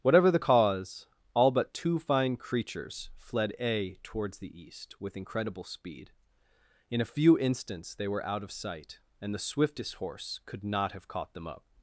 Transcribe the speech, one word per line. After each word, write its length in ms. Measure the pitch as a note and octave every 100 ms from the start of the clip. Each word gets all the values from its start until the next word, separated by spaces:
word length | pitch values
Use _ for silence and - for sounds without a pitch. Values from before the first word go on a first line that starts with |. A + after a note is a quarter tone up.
Whatever 300 | B2+ E3 F#3
the 80 | E3+
cause, 680 | - B2 G#2+ F#2+ F#2 - - _ _
all 160 | A#2+ C3
but 220 | B2+ -
two 260 | - E3+ E3
fine 380 | - C3+ C3 B2
creatures 760 | - A#2+ G#2+ - C2+ - - -
fled 360 | - A#2 G#2+ -
a 380 | B2 A2 F#2+ F2+
towards 360 | - A2 G#2 -
the 180 | G2 E2+
east 380 | D#2+ - - -
With 160 | G2 G2
incredible 480 | F#2+ A2+ G#2+ F#2
speed; 460 | - - F2+ C2+ - _ _ _ _ _ _ _ _
in 120 | A#2+
a 40 |
few 320 | A2+ - D#3+ D#3+
instants 580 | C3 B2+ - F#2 -
they 120 | - G2+
were 180 | G2+
out 200 | F#2 G#2
of 80 | G2
sight, 480 | - G#2 E2+ D2 - _ _
and 140 | G#2
the 40 | G2+
swiftest 560 | - - D3 - A2+
horse 440 | - F#2 D2+ - -
could 180 | - G#2
not 300 | G2+ G2+ G2
have 160 | F#2+ -
caught 240 | F#2 D#2+
them 160 | F2 E2
up. 160 | - _ _